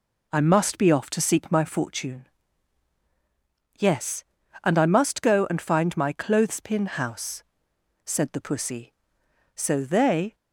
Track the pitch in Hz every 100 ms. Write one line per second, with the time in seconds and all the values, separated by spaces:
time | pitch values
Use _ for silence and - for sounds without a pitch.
0 | _ _ _ 156 151 196 - - 185 143
1 | - - - 165 - 160 156 - 151 -
2 | 135 127 127 _ _ _ _ _ _ _
3 | _ _ _ _ _ _ _ _ 202 151
4 | - - _ _ _ - - 165 160 208
5 | 285 - 240 202 196 170 - 160 170 170
6 | 143 - - 214 220 - - 214 196 -
7 | 123 117 - - _ _ _ _ _ _
8 | - - 143 139 - 139 - 123 120 _
9 | _ _ _ _ _ - - 143 131 185
10 | 269 165 202 _ _